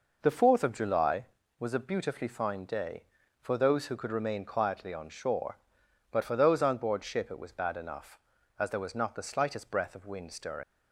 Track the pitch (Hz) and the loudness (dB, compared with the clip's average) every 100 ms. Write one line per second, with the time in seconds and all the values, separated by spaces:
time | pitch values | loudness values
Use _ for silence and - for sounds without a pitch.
0 | _ _ 151 - 247 247 131 - 104 90 | _ _ 2 6 6 6 2 0 0 4
1 | 78 90 - _ _ _ 117 123 127 190 | 4 2 -4 _ _ _ -4 -4 -2 -2
2 | 156 - 120 - 107 98 92 110 85 82 | -2 -4 -8 -2 -2 -2 -4 -4 -4 -8
3 | _ _ _ _ - 123 135 147 - 120 | _ _ _ _ -4 4 4 4 0 -6
4 | 117 110 110 107 95 - 104 95 95 82 | -2 -2 -2 -2 -2 0 0 0 -8 -8
5 | 78 - 131 98 - - _ _ _ _ | -10 -4 -2 0 -2 -12 _ _ _ _
6 | _ 113 - 120 151 160 143 123 113 101 | _ -2 0 4 6 6 2 2 -2 -2
7 | - 123 98 92 87 - 87 85 82 71 | -2 -4 -4 -10 -10 -4 -4 -4 -8 -10
8 | - - _ _ _ - 101 104 92 117 | -14 -20 _ _ _ -4 -2 -2 -4 -2
9 | 110 - - - 143 - - 101 85 98 | -2 -4 -6 -2 -2 -2 -4 -2 -2 -8
10 | 101 98 85 - 87 76 71 _ _ | -12 -10 -10 -10 -10 -10 -12 _ _